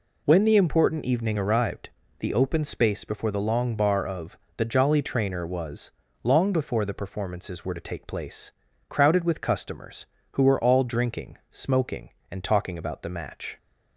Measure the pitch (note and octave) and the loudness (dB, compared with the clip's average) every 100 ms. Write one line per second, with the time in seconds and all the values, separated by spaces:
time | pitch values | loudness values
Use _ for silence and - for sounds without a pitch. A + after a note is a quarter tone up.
0 | _ _ - F3 A3 G#3+ F3 D#3+ D#3+ D#3 | _ _ 4 6 6 4 4 4 2 0
1 | - A#2+ A2+ G#2+ G2 A2+ A2 - - _ | -2 0 0 0 2 2 0 -4 -14 _
2 | _ _ A2 A2 C3 D#3 D3+ - A2+ G2 | _ _ -2 2 2 0 -2 2 2 2
3 | - G#2+ A2 G2+ G#2 A#2 B2 A2 G#2 G2 | -6 -4 -2 0 0 0 0 0 2 2
4 | D#2+ F#2 E2 - _ - A#2 C3 C#3 D3+ | 0 -6 -8 -14 _ -6 0 2 4 2
5 | C#3 B2 G#2 F#2 E2+ F2+ D#2 C#2+ - _ | 0 -2 -2 -2 -4 -4 -6 -8 -12 _
6 | _ _ A2+ C#3+ G3 E3+ - A#2 G2 - | _ _ 2 2 2 -2 0 0 0 -4
7 | G2 - F#2+ F2+ - F2 F#2 F2 - E2+ | -6 -4 -6 -6 -8 -6 -6 -6 -6 -10
8 | - F2+ D2+ - - _ _ _ _ - | -6 -6 -6 -10 -16 _ _ _ _ 2
9 | C#3+ F3 E3+ D#3+ - G2 - D#2+ G1+ - | 4 4 0 -2 -2 -2 -4 -10 -12 -16
10 | - _ _ - C3+ C3+ B2 C3 B2+ A#2 | -18 _ _ 2 4 4 4 4 2 0
11 | B2 - A#1 - _ - - C3 B2 C2 | -2 -4 -10 -16 _ -10 0 0 0 -6
12 | A1+ _ _ F#2 - G#2 - E2+ E2+ D2 | -10 _ _ -10 0 0 0 -6 -6 -6
13 | F2+ F2+ D#2 - - - _ _ _ | -6 -6 -8 -12 -14 -14 _ _ _